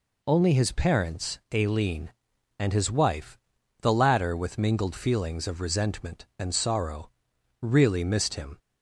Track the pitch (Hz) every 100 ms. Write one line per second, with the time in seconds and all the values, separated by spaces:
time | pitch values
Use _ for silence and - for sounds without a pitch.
0 | _ _ - 160 180 135 117 - 175 135
1 | 85 82 - - _ 113 104 107 101 80
2 | 80 _ _ _ _ - 101 104 92 123
3 | 143 76 - - _ _ _ _ 117 113
4 | 135 120 87 85 90 - 107 110 95 -
5 | 127 117 85 82 98 85 87 95 107 -
6 | 85 - - - 92 - 117 110 80 76
7 | 76 _ _ _ _ _ 117 135 131 90
8 | 87 107 - - 73 - _ _